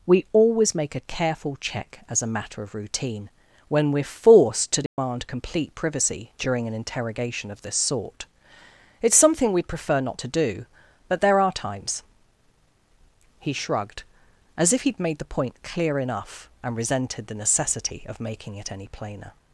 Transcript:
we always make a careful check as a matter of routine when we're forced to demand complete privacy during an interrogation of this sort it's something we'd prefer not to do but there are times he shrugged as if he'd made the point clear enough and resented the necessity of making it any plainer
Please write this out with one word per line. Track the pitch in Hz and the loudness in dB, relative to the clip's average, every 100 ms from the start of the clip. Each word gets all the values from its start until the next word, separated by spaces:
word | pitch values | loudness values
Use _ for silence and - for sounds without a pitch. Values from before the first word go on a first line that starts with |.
| - | 6
we | 185 - | 4 6
always | 214 226 226 214 | 6 6 4 2
make | 175 147 | 2 -4
a | 135 | -6
careful | - - 165 156 151 139 | -10 -2 -2 0 -6 -6
check | - 107 - - - | -8 -8 -10 -18 -6
as | 117 | -4
a | 113 | -2
matter | 110 - - | -4 -6 -12
of | 104 | -10
routine | 110 104 - 135 107 101 _ _ _ _ | -10 -8 -6 -6 -6 -12 _ _ _ _
when | 147 151 | 0 2
we're | 143 | 0
forced | 139 - 226 220 117 - - | -2 4 10 10 10 2 -2
to | - | -2
demand | 139 - 131 123 - | -2 -4 -4 -6 -8
complete | 123 - 175 143 | -10 -6 -6 -6
privacy | - 160 147 - 85 110 - | -4 -4 -2 -2 -4 -14 -6
during | 135 123 113 | -2 -2 -2
an | |
interrogation | 110 113 - 117 110 120 - 104 | -6 -6 -6 -6 -4 -6 -6 -10
of | 101 | -12
this | 101 | -6
sort | - - 131 - _ - _ _ - - - _ _ | -4 -2 -2 -6 _ -18 _ _ -20 -20 -20 _ _
it's | 226 - | 4 6
something | 311 320 240 | 6 6 2
we'd | 180 - | 2 0
prefer | 165 - 143 | -8 0 0
not | 127 - | 0 -6
to | 123 | -4
do | 160 139 98 110 - _ _ _ | 0 0 -2 -12 -20 _ _ _
but | 180 | 2
there | 202 196 | 4 6
are | 190 | 4
times | - 101 98 - - _ _ _ _ _ _ _ _ _ _ _ _ _ _ | 0 -8 -8 -8 -10 _ _ _ _ _ _ _ _ _ _ _ _ _ _
he | - | -8
shrugged | 135 - 127 101 - - _ _ _ _ | -6 -2 -2 -4 -12 -20 _ _ _ _
as | - 175 | 0 2
if | 254 | 2
he'd | 277 220 | 0 -2
made | 175 151 | -4 -4
the | |
point | - - 127 - | -6 -4 -4 -6
clear | - 175 165 143 | -10 -4 -2 -2
enough | 127 117 - - - _ | -4 -6 -8 -18 -20 _
and | 127 113 | -8 -6
resented | 117 131 127 - 107 | -2 -2 -2 -8 -10
the | |
necessity | 107 104 - 143 113 - 87 | -6 0 0 0 -4 -6 -10
of | - 104 | -14 -10
making | 113 110 - 101 | -10 -10 -12 -12
it | - | -12
any | 98 95 | -12 -14
plainer | - 107 101 95 _ _ | -14 -14 -14 -18 _ _